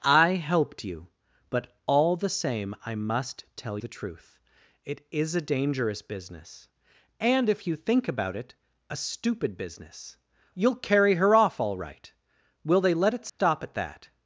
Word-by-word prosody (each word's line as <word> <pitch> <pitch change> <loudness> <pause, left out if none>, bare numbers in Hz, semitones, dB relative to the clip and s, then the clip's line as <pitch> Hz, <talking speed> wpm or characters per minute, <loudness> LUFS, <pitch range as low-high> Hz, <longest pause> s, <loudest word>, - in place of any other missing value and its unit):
"I 165 +6 +7
helped 165 -5 0
you, 90 -4 -9 0.4
but - - -4
all 150 +5 +4
the 195 +3 -2
same 105 - -2
I 115 0 -5
must 115 +4 -4
tell 105 -5 -7
the 115 +3 -8
truth; 100 -7 -12 0.4
it 145 +1 -9
is 155 +2 -2
a 175 - 0
dangerous 130 -7 -1
business, 90 -6 -13 0.5
and 245 0 +4
if 205 -2 -2
you 165 -2 -1
think 235 +10 +1
about - - -2
it, - - -10 0.3
a - - -7
stupid 235 -1 -3
business. - - -12 0.4
You'll 235 +6 +2
carry 200 -4 +5
her 195 +5 +6
off, 220 -4 +5
all 100 -3 -1
right! 95 - -12 0.5
Will 175 +5 +5
they 185 -2 +3
let 195 +6 +3
it 245 - -7
stop - - +1
at - - -11
that? - - -7
155 Hz, 165 wpm, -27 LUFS, -, 0.5 s, I